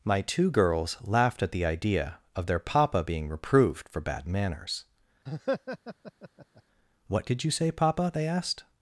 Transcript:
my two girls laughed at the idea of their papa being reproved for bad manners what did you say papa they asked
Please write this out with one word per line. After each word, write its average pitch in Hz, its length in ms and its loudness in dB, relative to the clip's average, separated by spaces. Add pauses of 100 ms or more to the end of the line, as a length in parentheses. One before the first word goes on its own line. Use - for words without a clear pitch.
my 98 180 2
two 185 260 2
girls 85 540 2
laughed 117 400 2
at 95 80 -2
the 90 120 -2
idea 82 540 0 (180)
of 90 120 -4
their 87 100 2
papa 143 460 2
being 80 260 -4
reproved 85 640 2
for - 100 -6
bad 73 280 -6
manners 92 580 -4 (2250)
what - 180 -2
did 123 180 -2
you 156 80 0
say 165 180 0
papa 165 440 0
they 156 120 -2
asked 170 380 -4 (180)